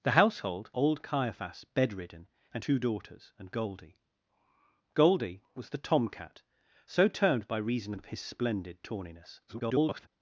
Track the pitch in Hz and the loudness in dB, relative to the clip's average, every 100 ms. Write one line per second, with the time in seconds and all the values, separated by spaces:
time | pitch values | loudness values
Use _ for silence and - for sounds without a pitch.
0 | 139 127 214 - 101 90 110 127 147 156 | 4 6 4 2 -6 -6 -6 0 2 0
1 | - 139 123 - 92 - - - 127 98 | -2 -2 -2 -4 -10 -10 -4 0 0 0
2 | 87 82 90 _ _ 120 123 135 120 107 | -10 -14 -20 _ _ -8 0 0 2 -2
3 | - - - _ 98 117 110 95 80 _ | -8 -20 -20 _ -8 -4 -4 -6 -16 _
4 | _ _ _ _ _ _ _ _ _ - | _ _ _ _ _ _ _ _ _ 6
5 | 160 185 104 92 _ - - 139 - 156 | 6 6 -2 -8 _ -14 -10 -10 2 2
6 | 113 - 82 - _ _ _ _ _ - | 2 -4 -16 -18 _ _ _ _ _ 2
7 | 202 - 190 127 - 110 107 120 101 98 | 4 4 2 2 0 -4 -2 -2 -4 -8
8 | - 107 - - 120 104 90 85 - 104 | -8 -10 -10 -4 -2 -2 -6 -14 -8 -8
9 | 87 82 85 - _ 117 117 127 156 - | -8 -14 -20 -20 _ -6 0 2 2 -2
10 | - _ | -14 _